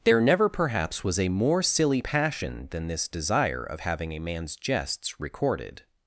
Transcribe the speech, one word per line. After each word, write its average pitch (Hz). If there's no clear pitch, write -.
There 226
never 180
perhaps 120
was 92
a 92
more 120
silly 143
passion 69
than 82
this 82
desire 85
of -
having 82
a 78
man's 82
jests -
recorded. 107